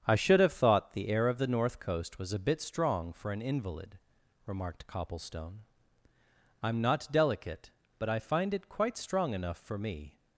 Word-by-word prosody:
"I 110 - +7
should 190 - +7
have 185 -6 +7
thought 100 -5 +5
the 100 0 -5
air 110 +3 +3
of 125 +1 0
the 135 - +1
north 120 0 0
coast 85 -3 -5
was 95 0 -6
a 105 - -2
bit 150 +11 0
strong 155 - -1
for 95 +5 -7
an 100 +2 -5
invalid," 100 - -5 0.5
remarked 95 -4 -7
Copplestone. 85 +3 -8 1.0
"I'm 115 +1 0
not 125 +6 +2
delicate, 155 -2 +1 0.3
but 110 - -3
I 110 0 +1
find 170 - 0
it 200 - -4
quite 220 +2 -1
strong 185 -10 -1
enough 90 -2 -5
for 105 - -8
me." 75 -9 -8
110 Hz, 180 wpm, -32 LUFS, 95-145 Hz, 1.0 s, I